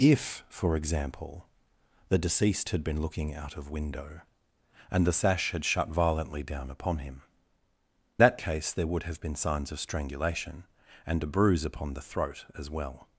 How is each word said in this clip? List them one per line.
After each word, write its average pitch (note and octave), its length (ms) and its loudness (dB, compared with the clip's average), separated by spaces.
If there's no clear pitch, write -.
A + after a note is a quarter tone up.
"If, - 480 4
for E2+ 260 0
example, D2+ 720 -4
the F#2+ 80 4
deceased F2+ 520 2
had D#2+ 140 0
been D#2 200 0
looking D#2 320 -4
out C#2+ 200 -10
of C#2+ 140 -10
window, D2+ 520 -6
and F2+ 160 4
the F2 80 4
sash - 380 2
had E2 120 -4
shut - 260 0
violently D#2+ 520 2
down C#2 300 -6
upon E2 260 -2
him?" C#2 240 -8
"That A#2+ 180 8
case D#2 340 -2
there F2 140 0
would E2+ 160 -2
have E2 180 -8
been D#2 160 -4
signs D2 340 -2
of D2 100 -8
strangulation D2+ 840 -4
and E2 160 0
a D#2 40 -2
bruise F2 400 4
upon D2 260 -6
the C2 80 -8
throat - 540 -6
as C#2+ 160 -10
well." C#2+ 360 -8